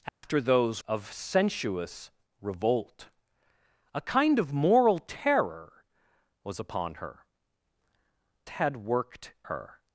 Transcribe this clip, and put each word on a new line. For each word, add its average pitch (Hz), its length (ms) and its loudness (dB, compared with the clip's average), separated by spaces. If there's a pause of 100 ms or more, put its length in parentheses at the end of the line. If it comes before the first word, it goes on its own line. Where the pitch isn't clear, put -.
After - 360 -2
those 120 440 2
of 107 260 -4
sensuous 110 1000 -2 (280)
revolt, 101 680 -2 (880)
a 143 60 -4
kind 294 360 2
of 147 160 -2
moral 190 460 4
terror 110 840 -2 (580)
was 98 160 -6
upon 85 360 -4
her. - 300 -12 (1200)
Had 143 280 -2
worked 117 560 -4 (140)
her? - 340 -10 (120)